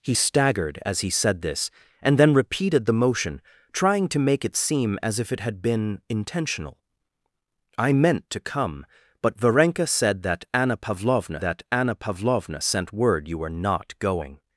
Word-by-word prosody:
He 125 - -2
staggered 110 - +2
as - - -1
he 95 - -3
said 95 0 +2
this, - - -2 0.3
and 140 +1 +4
then 150 +1 +8
repeated 140 - +2
the 115 - +3
motion, 115 - 0 0.3
trying 195 0 +2
to 150 - -1
make 140 0 +2
it - - -5
seem 120 -10 +1
as 110 0 -1
if 120 - -4
it 130 - -4
had 105 -6 -6
been 105 -2 -2
intentional. 110 - -4 1.0
"I 130 +6 +3
meant 160 +5 +3
to - - -4
come, 70 -3 -5 0.4
but - - 0
Varenka 155 +8 +4
said 100 -8 +2
that 90 -2 -3
Anna 125 -2 +2
Pavlovna 105 +2 -2
that - - -4
Anna 125 -2 +1
Pavlovna 105 +1 -3
sent - - 0
word 105 -9 +1
you 85 0 -6
were 80 0 -6
not 90 +5 -3
going." 85 -8 -3
115 Hz, 170 wpm, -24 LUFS, 95-135 Hz, 1.0 s, then